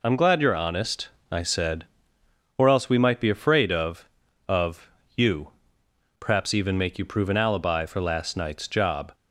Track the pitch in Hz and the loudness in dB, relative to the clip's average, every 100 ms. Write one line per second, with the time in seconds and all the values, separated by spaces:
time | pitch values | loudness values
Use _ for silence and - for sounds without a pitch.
0 | 117 127 175 175 143 82 82 87 110 - | 0 2 4 4 2 2 -2 -2 -4 -8
1 | - _ _ 87 85 - 82 80 - _ | -12 _ _ -4 -2 -2 -2 -4 -10 _
2 | _ _ _ _ _ - 131 131 - 123 | _ _ _ _ _ 2 4 4 2 2
3 | 123 120 110 101 - 156 101 85 82 87 | 4 2 0 0 2 2 2 0 -2 -6
4 | _ _ _ _ - 92 85 82 - _ | _ _ _ _ -2 0 0 -4 -20 _
5 | _ - 120 78 76 _ _ _ _ _ | _ 0 2 0 -8 _ _ _ _ _
6 | _ _ - 101 - 104 98 95 92 - | _ _ -2 -2 0 -2 0 0 -2 -4
7 | 95 110 98 101 110 98 87 82 80 95 | -6 -4 0 0 0 0 -2 -2 -4 -4
8 | 87 82 - - 80 76 - 107 95 73 | -2 -4 -4 -6 -6 -8 -6 -2 -2 -4
9 | 73 _ _ | -10 _ _